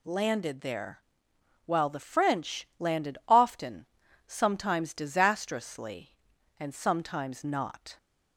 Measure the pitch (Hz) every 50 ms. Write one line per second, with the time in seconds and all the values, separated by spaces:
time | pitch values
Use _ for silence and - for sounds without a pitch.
0 | _ 165 175 196 208 220 220 214 175 156 135 131 131 139 120 101 104 98 - _
1 | _ _ _ _ _ _ _ _ _ _ _ _ _ - 170 165 151 143 147 139
2 | - - - 311 381 381 247 175 147 - - - - _ _ _ 175 170 160 160
3 | 151 143 135 - _ - 220 233 247 226 - - 151 123 107 82 - _ _ _
4 | _ _ _ _ _ _ - - 226 208 202 190 - 208 175 165 165 151 - -
5 | 151 147 139 185 185 202 214 - - - 156 120 - - - - 117 110 101 90
6 | - _ _ _ _ _ _ _ _ _ _ _ 151 143 131 - - 214 175 170
7 | 165 - - 156 135 135 131 - - 147 143 139 131 - - - _ - - _
8 | _ _ _ _ _ _ _